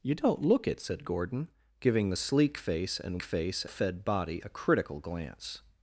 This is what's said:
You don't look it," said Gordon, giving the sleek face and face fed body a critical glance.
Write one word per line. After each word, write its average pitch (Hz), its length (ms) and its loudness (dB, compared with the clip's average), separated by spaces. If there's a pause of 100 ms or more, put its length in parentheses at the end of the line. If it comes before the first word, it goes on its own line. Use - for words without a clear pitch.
You 139 140 0
don't 208 260 2
look 208 260 4
it," - 120 -2
said - 260 -6
Gordon, 90 440 -2 (300)
giving 113 300 4
the 90 80 0
sleek 143 400 2
face 87 440 -2
and 90 220 -4
face 90 460 -2
fed 92 360 -2
body 87 380 0
a - 80 -12
critical 95 520 0
glance. 82 640 -8 (200)